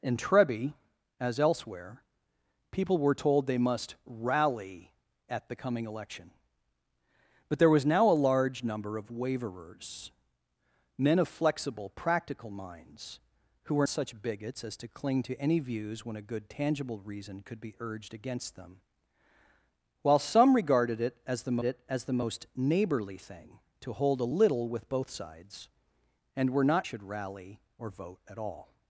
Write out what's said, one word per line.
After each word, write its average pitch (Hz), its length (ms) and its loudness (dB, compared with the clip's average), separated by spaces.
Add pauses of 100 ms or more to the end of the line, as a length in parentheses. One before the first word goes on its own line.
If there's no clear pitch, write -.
In 123 140 0
Treby, 143 560 4 (460)
as 123 200 -2
elsewhere, 117 600 -2 (720)
people 185 260 2
were 143 160 6
told 143 320 4
they 131 140 0
must 123 440 0
"rally" 117 920 -2 (340)
at 113 180 -6
the 123 80 -6
coming 120 300 -4
election; 107 460 -12 (1200)
but 151 100 0
there 165 100 10
was 147 160 6
now 185 240 6
a 156 120 4
large 131 420 2
number 107 340 -4
of 107 140 -10
waverers 117 1000 -8 (880)
men 147 220 4
of 170 80 2
flexible, 135 640 -2
practical 165 600 -4
minds, 87 680 -14 (440)
who 151 120 -2
were 143 120 4
such 120 320 -4
bigots 107 440 -6
as 107 120 -10
to 120 120 -12
cling 131 340 -2
to 123 180 -6
any 160 200 2
views 110 440 -6
when 113 120 -8
a 104 120 -12
good 107 220 -8
tangible 139 500 -4
reason 98 420 -10
could 113 180 -14
be 110 180 -12
urged 110 380 -10
against 123 400 -8
them; 92 260 -18 (1200)
while 143 160 6
some 254 380 6
regarded 120 440 2
it 120 240 -2
as 127 200 -4
the 120 200 -2
it 123 240 -4
as 131 200 -6
the 127 160 0
most 117 340 -4
neighborly 131 640 0
thing - 400 -18 (220)
to 127 120 -10
hold 139 280 0
a 123 140 -2
little 151 360 4
with 117 180 -6
both 131 220 -2
sides, 82 600 -14 (680)
and 131 160 2
were 135 140 4
not 165 220 4
should 107 200 -10
rally 98 600 -10 (160)
or 117 100 -8
vote 92 380 -12
at 98 100 -14
all. 101 380 -10 (140)